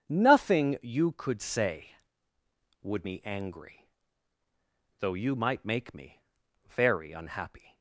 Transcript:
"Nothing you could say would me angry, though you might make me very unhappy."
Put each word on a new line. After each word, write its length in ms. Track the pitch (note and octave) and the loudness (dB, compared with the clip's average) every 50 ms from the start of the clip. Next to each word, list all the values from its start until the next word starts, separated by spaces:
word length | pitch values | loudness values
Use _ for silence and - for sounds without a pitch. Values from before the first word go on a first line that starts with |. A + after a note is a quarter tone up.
| _ - | _ -2
"Nothing 680 | D3 F3+ A3 C4 D4 C4+ - - G3 D#3+ C#3+ C#3 C#3 - | 0 4 8 8 8 8 8 2 2 4 4 2 -2 -4
you 320 | - A#2+ A#2 C#3 E3 E3+ - | -6 -6 -2 0 0 0 -2
could 280 | - - C#3 A#2+ G2+ | -4 -4 -4 -4 -4
say 440 | - - - A#2+ G#2+ F#2 D#2+ D2 - - - _ _ _ _ _ _ _ _ _ _ _ _ _ _ _ _ _ | -6 -6 -2 0 0 0 -2 -6 -14 -20 -20 _ _ _ _ _ _ _ _ _ _ _ _ _ _ _ _ _
would 260 | - G2+ G#2 G2+ E2+ | -8 -6 -6 -4 -4
me 180 | F#2+ F#2 - - | -6 -8 -8 -8
angry, 680 | G#2+ G2+ G2+ G2 F#2+ E2+ E2 D2 - - - _ _ _ _ _ _ _ _ _ _ _ _ _ _ _ _ _ _ _ _ _ _ _ _ | -8 -8 -6 -6 -8 -10 -12 -18 -20 -20 -20 _ _ _ _ _ _ _ _ _ _ _ _ _ _ _ _ _ _ _ _ _ _ _ _
though 140 | - F#2+ F#2 | -4 -4 -4
you 220 | F#2 A2 C3+ C#3 | -2 -4 -4 -2
might 300 | A#2+ A2+ B2 C3 - - | 0 0 -2 -2 -4 -4
make 280 | G#2 A2+ B2 - - - | -4 -4 -4 -4 -10 -18
me 280 | D2 C2+ - - _ _ _ _ _ _ _ _ _ _ | -18 -20 -20 -20 _ _ _ _ _ _ _ _ _ _
very 440 | - - - B2 B2 G#2 E2 D#2+ D2+ | -10 -2 2 2 2 2 0 -4 -10
unhappy." 640 | E2 D#2+ E2 - - G2 F2+ - - - _ - _ _ | -12 -12 -12 -10 -10 -10 -10 -10 -14 -20 _ -20 _ _